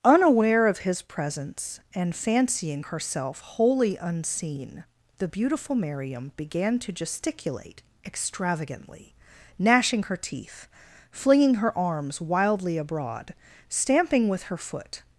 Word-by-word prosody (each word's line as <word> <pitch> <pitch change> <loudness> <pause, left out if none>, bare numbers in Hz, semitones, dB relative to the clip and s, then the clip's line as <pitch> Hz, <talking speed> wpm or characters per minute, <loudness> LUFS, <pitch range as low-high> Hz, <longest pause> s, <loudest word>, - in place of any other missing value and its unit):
Unaware 230 -7 +7
of 205 -4 +3
his 185 -1 -2
presence, 145 -2 -7
and 180 -4 -3
fancying 225 - 0
herself 145 -4 -5
wholly 235 -3 +2
unseen, 165 -5 -5 0.4
the 190 - -2
beautiful 265 - -2
Miriam 135 - -5
began 175 +10 -1
to 205 -5 -8
gesticulate 165 - -6 0.2
extravagantly, 175 -5 -5 0.4
gnashing 235 +1 +5
her 190 - -4
teeth, 180 - -10 0.4
flinging 275 -1 +6
her 225 -3 0
arms 150 -5 -3
wildly 180 0 +1
abroad, 155 -1 -6 0.3
stamping 275 - +3
with 190 -1 -2
her 180 - -7
foot. 105 - -10
185 Hz, 110 wpm, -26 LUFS, 160-235 Hz, 0.4 s, Unaware